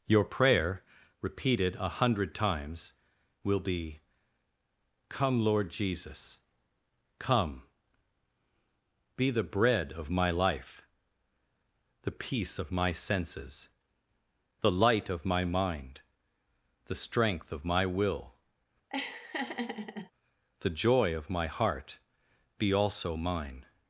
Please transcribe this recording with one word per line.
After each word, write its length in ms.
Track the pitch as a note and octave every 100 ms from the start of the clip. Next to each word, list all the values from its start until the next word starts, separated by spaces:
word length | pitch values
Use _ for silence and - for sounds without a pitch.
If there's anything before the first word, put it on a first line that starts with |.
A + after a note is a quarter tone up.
Your 200 | - G#2+
prayer, 580 | G2 - C3 G2+ E2 F#2+ _ - _ _
repeated 540 | F#2+ - C3 A#2 F#2
a 140 | F2+ F#2+
hundred 440 | - B2 G#2 F2+
times, 600 | - G#2+ D#2 D2+ E2 - _ _ _ _ _
will 160 | G2+ G2
be:" 400 | F#2+ F2 E2 D#2 _ _ _ _ _ _ _ _ _ _ _
Come, 320 | - C#3 B2
Lord 300 | A2 G#2+ F2+
Jesus, 680 | - G2+ E2+ - C#2+ - - _ _ _ _ _ _ _ _
come; 460 | - A#2+ E2 C#2+ - _ _ _ _ _ _ _ _ _ _ _ _ _ _ -
be 120 | C3
the 120 | A#2
Bread 500 | E2+ G2 A#2+ G#2+ D2+
of 160 | E2 D2
my 220 | F2+ F2+
life, 560 | E2+ F#2 D2+ - - _ _ _ _ _ _ _ _ _ _ _ _
the 100 | -
Peace 480 | - - B2+ F2+ -
of 100 | D#2+
my 220 | F2+ F2+
senses, 800 | E2+ - G2 D#2+ - C2+ - - _ _ _ _ _ _ _ _ _
the 100 | A2
Light 380 | F#2 A#2 A2 -
of 160 | F2
my 200 | F#2 F2+
mind, 580 | F2+ F2+ F#2+ D#2 C2 - _ _ _ _ _ _ _ _
the 100 | -
Strength 560 | F#2+ - A#2+ A2+ E2+ -
of 140 | D#2
my 200 | D#2+ F2
will, 500 | F#2+ F#2 G2+ E2 - _ _ _ _ _ _ C#4 - - - D4+ B3 - A3+ A3 - - F3+ _ _ _ _ _
the 120 | F#2+
Joy 440 | D#2+ A2+ B2+ F#2+
of 140 | D#2+ D2+
my 180 | F2 E2
heart, 520 | - A2 C#2 - - _ _ _ _ _ _
be 140 | G#2
also 420 | G2 G#2 - F2+
mine." 500 | D#2+ E2+ F2 C#2+ B1+ - _